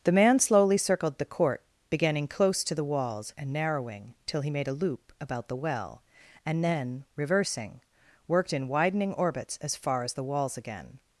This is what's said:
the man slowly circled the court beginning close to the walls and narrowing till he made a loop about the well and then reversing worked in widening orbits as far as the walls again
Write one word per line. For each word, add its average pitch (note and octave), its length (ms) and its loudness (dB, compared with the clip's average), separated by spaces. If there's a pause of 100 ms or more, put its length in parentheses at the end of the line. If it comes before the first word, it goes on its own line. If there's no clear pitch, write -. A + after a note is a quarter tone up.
the F3 80 4
man A3 280 6
slowly G3+ 380 6
circled E3 420 0
the D3 60 -2
court - 360 0 (300)
beginning D3+ 360 0
close F#3+ 360 2
to - 100 -4
the D3+ 100 -2
walls B2+ 540 -4
and C3+ 160 -6
narrowing B2 640 -4 (100)
till D3+ 160 -2
he C#3+ 80 -4
made C#3+ 180 -2
a C3+ 60 -2
loop D3+ 480 -4
about B2+ 260 -6
the B2+ 80 -4
well B2+ 460 -6 (420)
and D#3+ 200 -2
then C#3 420 -2 (100)
reversing C#3+ 640 -2 (460)
worked F3+ 240 2
in C3+ 160 -2
widening F#3 460 0
orbits D3 480 -4
as - 140 -4
far B2+ 280 -2
as B2 100 -6
the C#3 100 -6
walls C#3 340 -2
again G#2 400 -12 (220)